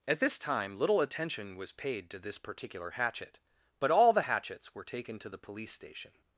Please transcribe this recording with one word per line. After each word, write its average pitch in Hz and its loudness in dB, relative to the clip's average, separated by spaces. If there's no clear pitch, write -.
At 151 2
this - 2
time 101 -2
little 180 4
attention 135 -2
was 92 -8
paid 107 -6
to 98 -10
this 101 -6
particular 95 -8
hatchet, - -4
but 139 4
all 220 10
the 196 6
hatchets - -2
were - -10
taken 120 -6
to 110 -10
the 95 -10
police 104 -10
station. - -14